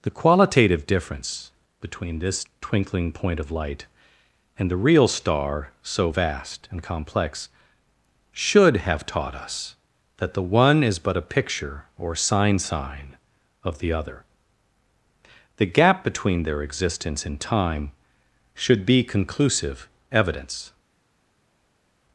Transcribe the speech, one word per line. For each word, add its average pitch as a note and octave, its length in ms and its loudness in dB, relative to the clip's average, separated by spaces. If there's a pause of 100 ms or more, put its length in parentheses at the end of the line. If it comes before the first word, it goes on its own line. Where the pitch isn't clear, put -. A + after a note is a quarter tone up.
The - 80 -4
qualitative D3 760 4
difference - 640 -4 (280)
between F2 400 -8
this F#2 260 -4 (140)
twinkling F#2+ 520 -2
point E2+ 280 -4
of D2+ 120 -8
light D2+ 340 -8 (720)
and F#2 140 -2
the F2+ 60 -2
real C3 300 6
star, D2 680 -2 (100)
so F2+ 260 0
vast D#2 640 -4
and E2+ 140 -10
complex, E2 680 -6 (840)
should F#3 440 4
have D#2+ 280 -2
taught C#2 300 -6
us - 420 -12 (400)
that - 160 -6
the G2 100 -4
one C3 400 4
is G2+ 160 0
but F#2+ 160 -2
a E2+ 160 -4
picture D2 540 -4 (120)
or E2+ 160 -6
sign G2+ 460 2
sign C#2 560 -8 (480)
of F2 160 -6
the E2 140 -2
other; D#2 320 -8 (1300)
the A2 60 6
gap E3+ 380 4
between F2+ 400 -2
their D2 180 -2
existence D2+ 640 -4
in D2 120 -8
time D#2+ 560 -2 (600)
should G#2 320 2
be B2+ 160 4
conclusive G2+ 840 -2 (240)
evidence. F2 640 -2 (1400)